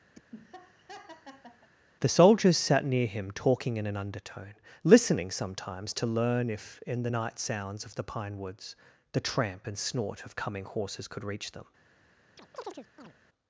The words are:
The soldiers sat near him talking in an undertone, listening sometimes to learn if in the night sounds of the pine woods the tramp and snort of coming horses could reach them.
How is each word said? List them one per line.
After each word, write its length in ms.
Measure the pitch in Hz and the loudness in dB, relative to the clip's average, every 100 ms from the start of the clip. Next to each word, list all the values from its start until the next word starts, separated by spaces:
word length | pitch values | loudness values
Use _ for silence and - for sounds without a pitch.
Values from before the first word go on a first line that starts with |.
| _ - _ 214 - 370 359 _ - 403 - 320 277 269 233 - _ _ _ _ | _ -20 _ -20 -18 -20 -20 _ -20 -20 -18 -18 -18 -20 -20 -20 _ _ _ _
The 60 | 131 | 2
soldiers 480 | - 180 220 190 165 | 8 10 10 6 4
sat 300 | - 139 143 | 4 2 4
near 220 | 127 120 | 0 0
him 240 | 104 95 | -2 -8
talking 440 | - 135 127 131 110 | 0 2 2 0 -2
in 100 | 104 | -2
an 120 | 101 | -4
undertone, 580 | 101 98 - - 98 - - - 156 | -6 -8 -12 -16 -16 -20 -20 -4 8
listening 460 | 240 - 131 92 | 8 8 0 0
sometimes 600 | - 95 95 - 92 104 | -4 -6 -6 -8 -8 -8
to 120 | - 120 | -4 0
learn 440 | 113 120 123 123 | 2 2 2 0
if 320 | 104 - - | -4 -10 -14
in 180 | - 123 | -6 -4
the 100 | 120 | -2
night 300 | 117 113 - | -2 -4 -6
sounds 460 | - 107 98 107 | -6 -4 -4 -8
of 100 | 107 | -8
the 80 | - | -10
pine 340 | 113 120 101 101 | -8 -6 -6 -8
woods 380 | 95 101 - - - _ _ | -8 -10 -16 -18 -20 _ _
the 80 | 131 | -4
tramp 460 | - - 107 92 | -2 0 -2 -4
and 140 | - 101 | -10 -6
snort 460 | - 131 101 - | -6 -4 -4 -6
of 100 | - | -12
coming 300 | - - 98 | -8 -6 -6
horses 420 | 95 - 98 - 98 | -6 -6 -6 -8 -10
could 160 | - | -8
reach 300 | 104 104 - | -8 -8 -10
them. 140 | - - _ _ _ _ _ _ - - - - - 220 - 214 - _ _ | -14 -18 _ _ _ _ _ _ -20 -18 -14 -12 -14 -18 -20 -20 -20 _ _